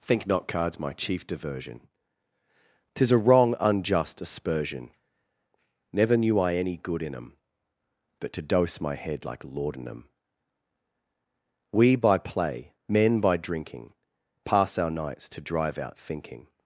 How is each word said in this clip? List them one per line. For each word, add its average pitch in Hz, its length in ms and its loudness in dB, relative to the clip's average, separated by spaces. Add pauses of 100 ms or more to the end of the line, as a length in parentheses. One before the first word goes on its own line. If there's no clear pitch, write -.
Think 117 240 0
not 95 220 -2
cards 85 320 -2
my 71 140 -6
chief - 340 -6
diversion: 65 600 -10 (1080)
'Tis 123 160 2
a 123 60 6
wrong, 120 420 6
unjust 95 640 0
aspersion: 76 720 -4 (1000)
Never 110 240 4
knew 113 220 4
I 90 160 2
any 90 220 -2
good 82 240 -4
in 73 140 -6
'em, 60 220 -14 (800)
But - 140 -8
to 90 80 -6
dose 87 400 0
my 73 140 -4
head 73 300 -8
like 62 180 -8
laudanum. 67 680 -8 (1600)
We, 120 240 6
by 107 220 4
play, 76 560 -4 (140)
men, 107 340 4
by 92 160 4
drinking, 78 560 -8 (500)
Pass 98 340 2
our 82 140 0
nights 78 380 -6
to - 120 -12
drive 78 360 -2
out 71 200 -10
thinking. 71 500 -10 (180)